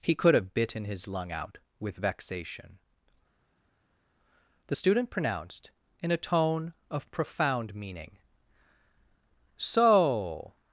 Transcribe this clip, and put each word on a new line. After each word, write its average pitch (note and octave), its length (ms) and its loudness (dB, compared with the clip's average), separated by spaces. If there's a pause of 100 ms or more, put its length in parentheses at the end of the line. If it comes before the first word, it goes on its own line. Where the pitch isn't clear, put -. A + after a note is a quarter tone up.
He E3 140 0
could E3+ 180 6
have G2+ 200 2
bitten A2+ 320 -2
his G2+ 220 -4
lung F#2 240 -6
out D#2 280 -8 (200)
with G#2 180 -6
vexation. F2+ 800 -6 (1900)
The - 80 -2
student A#3 360 2
pronounced G2 600 -4 (300)
in E3+ 100 -2
a E3+ 60 4
tone D#3+ 560 0 (180)
of - 200 -6
profound B2+ 640 -2
meaning F#2+ 440 -10 (1400)
"So! C3 960 2 (180)